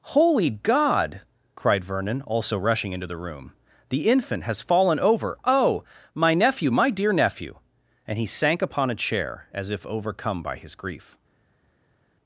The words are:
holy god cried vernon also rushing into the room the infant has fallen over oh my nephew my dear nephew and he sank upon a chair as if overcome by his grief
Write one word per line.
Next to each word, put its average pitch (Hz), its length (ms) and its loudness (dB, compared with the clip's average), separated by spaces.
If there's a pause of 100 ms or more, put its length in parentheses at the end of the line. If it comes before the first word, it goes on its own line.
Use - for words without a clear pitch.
holy 285 460 4
god 117 720 0 (340)
cried 101 280 2
vernon 95 400 -4
also 110 360 -2
rushing 104 360 0
into 90 120 -6
the 85 120 -8
room 73 340 -10 (380)
the 151 180 0
infant 233 360 0
has 113 180 -4
fallen 175 360 2
over 175 460 0
oh 220 400 2 (300)
my 165 200 2
nephew 180 360 2
my 190 200 2
dear 202 220 0
nephew 107 440 0 (520)
and 107 100 -2
he 113 80 -2
sank 160 360 0
upon 139 280 -2
a 113 60 -4
chair 80 560 -4
as 98 180 -6
if 101 160 -6
overcome 101 560 -6
by 69 140 -6
his 78 180 -16
grief - 440 -12 (1080)